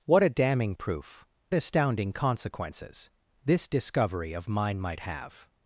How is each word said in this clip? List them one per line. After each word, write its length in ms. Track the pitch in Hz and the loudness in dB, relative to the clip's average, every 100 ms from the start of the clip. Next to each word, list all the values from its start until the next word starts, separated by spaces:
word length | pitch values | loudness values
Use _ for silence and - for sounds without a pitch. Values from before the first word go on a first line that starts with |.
What 180 | - 180 | 6 6
a 60 | 190 | 6
damning 460 | 127 131 131 110 | 4 2 2 0
proof! 500 | 92 - 80 - - - _ _ | -2 -4 -4 -6 -20 -20 _ _
Astounding 600 | 175 - 160 143 107 98 | -2 2 2 2 0 -2
consequences 960 | - 135 117 104 - 82 - - - - _ _ _ | 0 0 0 -4 -6 -8 -8 -12 -14 -16 _ _ _
this 220 | 131 175 - | 2 2 2
discovery 680 | 139 - 139 107 90 80 | 0 0 0 0 0 -4
of 160 | 85 87 | -6 -2
mine 320 | 104 104 98 | 0 0 -2
might 200 | 92 - | -4 -6
have!" 480 | 98 131 131 - - _ | -8 -8 -10 -18 -20 _